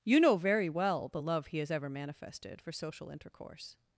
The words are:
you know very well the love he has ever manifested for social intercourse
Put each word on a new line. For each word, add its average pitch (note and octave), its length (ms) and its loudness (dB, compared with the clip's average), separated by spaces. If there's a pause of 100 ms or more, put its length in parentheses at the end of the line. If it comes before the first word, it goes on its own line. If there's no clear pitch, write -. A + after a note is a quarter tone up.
you B3+ 160 6
know D#4 160 8
very G3 320 2
well D#3+ 420 0
the D#3 120 -6
love D#3+ 260 -2
he D#3+ 120 -4
has D3 100 -4
ever D3 180 -2
manifested - 720 -10
for - 140 -12
social D#3 380 -10
intercourse - 720 -16 (180)